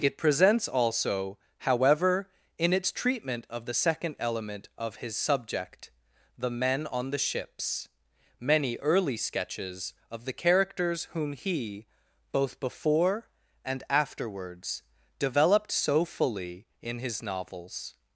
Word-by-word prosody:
It 140 -2 +2
presents 185 +9 +5
also, 110 -5 +1 0.2
however, 155 +10 +4 0.3
in 170 +2 +3
its 185 -1 +3
treatment 170 - -1
of 120 0 -7
the 120 - -4
second 165 +1 +1
element 110 -4 -4
of 115 -4 -5
his 115 0 -6
subject, 135 -3 -1 0.5
the 125 +1 -1
men 130 +5 0
on 125 0 -3
the 145 - -1
ships, - - -1 0.5
many 135 -2 +3
early 155 -2 +3
sketches 95 -4 -3 0.2
of 115 +1 -10
the 130 - -3
characters 175 -1 +2
whom 150 -3 -2
he, 120 - -4 0.5
both 135 -2 0
before 165 - +1 0.3
and 130 0 -3
afterwards, 100 -11 -1 0.4
developed 155 +10 +4
so 150 +3 +4
fully 100 - -3 0.2
in 120 +1 -5
his 120 -3 -3
novels. 95 -4 -7
130 Hz, 120 wpm, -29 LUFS, 115-165 Hz, 0.5 s, presents